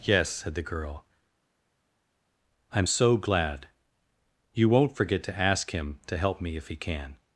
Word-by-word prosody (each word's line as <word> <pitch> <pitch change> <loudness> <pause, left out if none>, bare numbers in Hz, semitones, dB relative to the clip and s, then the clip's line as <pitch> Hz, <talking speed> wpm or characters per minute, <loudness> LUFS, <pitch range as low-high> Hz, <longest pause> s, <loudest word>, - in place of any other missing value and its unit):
"Yes," - - +4
said - - -6
the - - -3
Girl. 75 -3 -8 1.7
"I'm 100 -3 +2
so 120 +5 +5
glad. 80 -9 -1 0.8
You 115 0 +4
won't 135 +4 +5
forget 95 -6 0
to 100 - -7
ask 95 +1 +2
him 75 -5 -6
to - - -4
help 95 -1 -1
me 85 -3 -6
if 80 -1 -10
he 80 - -9
can?" 75 -4 -7
90 Hz, 155 wpm, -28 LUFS, 75-100 Hz, 1.7 s, so